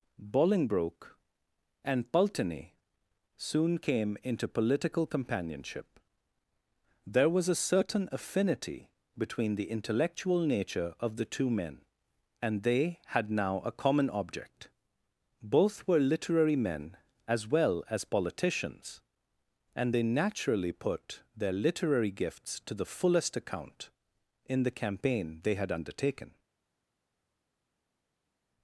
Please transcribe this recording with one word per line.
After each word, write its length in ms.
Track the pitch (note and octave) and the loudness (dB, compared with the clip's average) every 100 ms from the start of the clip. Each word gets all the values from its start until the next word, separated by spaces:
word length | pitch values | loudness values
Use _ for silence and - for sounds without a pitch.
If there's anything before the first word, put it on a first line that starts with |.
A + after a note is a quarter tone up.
| _ - | _ -18
Bolingbroke 1000 | G#2 B2 F3 G3+ B2+ G2 E2+ _ - - _ _ _ _ _ _ | 0 4 4 4 2 2 0 _ -20 -20 _ _ _ _ _ _
and 280 | C#3 C3 A#2+ | -2 -2 2
Pulteney 640 | E3+ G3+ - F#2+ D2+ - _ _ _ _ _ _ _ | 2 2 0 -4 -4 -12 _ _ _ _ _ _ _
soon 420 | - D3+ E3 E3+ | -4 0 2 0
came 380 | - B2 G#2+ G#2 | 0 0 0 -4
into 240 | B2+ A#2 G#2+ | -6 -4 -2
political 600 | - A2+ C#3 E3 - D#3+ | 2 2 2 0 -2 -2
companionship. 920 | C#3+ B2+ G#2+ E2 C#2+ C#2 - - _ _ _ _ _ _ _ _ _ _ _ | -4 -2 -4 -4 -8 -8 -10 -12 _ _ _ _ _ _ _ _ _ _ _
There 240 | - A#2 D3+ | 0 4 6
was 200 | F3+ F3 | 4 2
a 60 | |
certain 520 | E3+ - F#3+ - G#3 F#3 | 0 4 2 2 -2 -2
affinity 800 | C3 - F#3+ G3+ B2+ - C#2 - _ _ - | -6 -2 0 2 0 -4 -10 -14 _ _ -6
between 380 | A2 - A2 | -4 0 0
the 140 | G2+ G2+ | 0 -2
intellectual 760 | A2 - A2 E3+ - F#3 F3 | -4 -2 0 0 -2 0 2
nature 480 | D#3+ A2 F#2+ F#2+ E2+ - | 2 0 0 -2 -4 -2
of 180 | A#2+ A2 | -6 -2
the 80 | |
two 240 | A2+ - C3 | -6 0 0
men; 340 | A2 E2+ B1 _ _ _ _ _ _ | 0 -2 -10 _ _ _ _ _ _
and 220 | A#2 G#2 | -2 0
they 360 | A2+ B2 E3+ E3+ - | 2 2 0 -4 -2
had 220 | B2 G#2+ | -2 0
now 320 | G#2+ G2 F#2+ | 0 0 -2
a 100 | A#2 | -4
common 380 | - C3+ C#3+ C3+ | 0 2 4 2
object. 600 | G#2 F2 - - _ - _ _ _ _ _ _ _ | 0 -4 -8 -14 _ -20 _ _ _ _ _ _ _
Both 440 | G#2+ C#3 G3+ - - | 2 4 4 0 0
were 120 | E3 | 2
literary 560 | C3+ D#3+ - E3 D#3 | 4 0 0 2 4
men 420 | D3 G2+ D2+ D2+ F#2+ _ _ - | 2 0 -2 -8 -14 _ _ -2
as 200 | A#2 G#2+ | -2 2
well 360 | D#3 C#3 F2 - | 2 4 0 -2
as 140 | A2 | -6
politicians, 1000 | - G#2 F2 - F3+ - D2+ - - - _ _ _ _ _ _ _ | 0 0 0 0 0 0 -6 -10 -16 -18 _ _ _ _ _ _ _
and 180 | - B2 | -2 0
they 100 | A#2+ | 2
naturally 680 | A2+ B2 G3+ - - G#2+ F2+ | 2 2 0 -2 0 0 0
put 520 | - G#2+ E2+ - - _ A2 | -2 -4 -4 -8 -20 _ -4
their 160 | G2+ | -2
literary 580 | F#2+ C3+ - D#3+ C3+ G#2+ | 0 0 0 0 2 0
gifts 500 | G2 F2 - - - | -2 -4 -4 -14 -12
to 80 | - | -10
the 120 | G#2 | -6
fullest 520 | F#2 - F#3 F3 - - | -6 0 2 2 0 -6
account 540 | - F2 C#2+ _ - _ _ _ _ _ - | -6 -10 -10 _ -20 _ _ _ _ _ -4
in 160 | C3 | 0
the 80 | B2 | 0
campaign 680 | - A2 G2 C3+ A#2+ D#2+ D#2+ | -2 -4 -2 -2 -2 -4 -4
they 140 | G2+ G2 | -2 0
had 140 | F#2+ | -2
undertaken. 640 | E2+ D2 - C#3+ - - _ _ _ _ _ _ _ _ _ _ _ _ _ _ _ _ _ _ _ _ _ _ _ | -2 -4 -4 -4 -4 -16 _ _ _ _ _ _ _ _ _ _ _ _ _ _ _ _ _ _ _ _ _ _ _